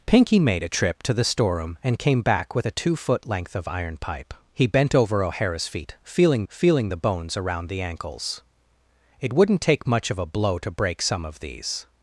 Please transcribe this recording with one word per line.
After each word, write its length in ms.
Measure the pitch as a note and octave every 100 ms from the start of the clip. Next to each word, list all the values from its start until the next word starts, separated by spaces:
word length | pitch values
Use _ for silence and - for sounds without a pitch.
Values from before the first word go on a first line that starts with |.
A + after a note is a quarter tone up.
Pinky 340 | - A3+ A#3+ G#3
made 240 | C#3+ F2+
a 60 | -
trip 340 | - F2+ -
to 100 | -
the 100 | A2
storeroom 540 | A#2+ - G#2 E2+ E2 E2+
and 140 | C3 A#2+
came 240 | D3 B2+
back 320 | A#2 G2 -
with 140 | B2 A2+
a 60 |
two 240 | - E3+ D#3+
foot 320 | - B2 -
length 260 | F#2+ F2+
of 140 | G2 E2+
iron 300 | F2+ E2+ E2
pipe. 360 | - D#2+ - - _
He 140 | - B2+
bent 300 | C3+ C#3 C#3+
over 280 | G#2+ G#2
O'Hara's 440 | F2+ - G2 E2 -
feet, 280 | F2 D2 -
feeling 400 | - - F3 B2+ G2
feeling 400 | - F3 D3+ G#2
the 80 | F2
bones 400 | A2+ F2+ E2 G#2
around 320 | F#2 E2+ E2+
the 140 | F#2+
ankles. 600 | F2+ E2 E2+ B1 - - _ _ _ _ _ _ _ _
It 140 | B2+
wouldn't 280 | B2+ G3+ G3
take 260 | - D3 -
much 220 | A#2 -
of 80 | F#2
a 80 | E2+
blow 320 | G#2 G#2 F2
to 100 | -
break 320 | E2+ G2 E2+
some 240 | - F#2 D#2+
of 140 | D2
these. 460 | D2+ A#1+ - - - _